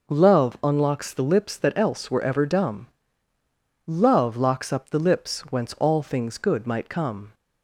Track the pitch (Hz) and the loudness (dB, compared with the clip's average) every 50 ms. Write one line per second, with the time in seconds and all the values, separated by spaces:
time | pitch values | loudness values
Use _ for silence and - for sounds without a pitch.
0 | _ _ 147 147 180 202 196 160 131 123 - - - 147 147 147 147 143 147 139 | _ _ 2 4 6 6 8 6 4 2 -2 -2 -2 0 2 2 2 0 0 -4
1 | - - - - 131 135 175 208 202 - - - - 143 - - 220 175 - - | -8 -10 -6 -4 0 2 0 0 0 -2 -8 -2 -2 0 0 2 0 0 -2 -6
2 | - - 127 120 - 135 131 143 147 143 175 190 196 135 104 - 120 _ _ _ | -8 -4 -4 -2 -2 0 0 0 0 0 0 0 0 -2 -4 -8 -16 _ _ _
3 | _ _ _ _ _ _ _ _ _ _ _ _ _ _ _ _ _ - 160 165 | _ _ _ _ _ _ _ _ _ _ _ _ _ _ _ _ _ -8 0 2
4 | 214 262 262 170 123 117 113 120 131 131 131 - - - 143 131 - _ - 151 | 4 4 6 4 2 2 0 0 0 0 0 0 -4 -4 -4 -6 -4 _ -4 0
5 | 160 185 170 - _ - - - - - - 123 120 - - - - 151 156 156 | 2 2 2 0 _ -10 -12 -10 -8 -6 -4 -4 -4 -6 -4 -2 0 0 2 0
6 | 143 - - 131 117 117 - - - 208 165 110 110 120 117 113 - _ - 170 | -2 -4 -4 -4 -4 -6 -8 -4 -2 -2 -2 -2 -2 -4 -6 -6 -6 _ -6 -6
7 | 160 127 107 101 104 104 _ _ _ _ _ _ | -4 -4 -6 -8 -14 -16 _ _ _ _ _ _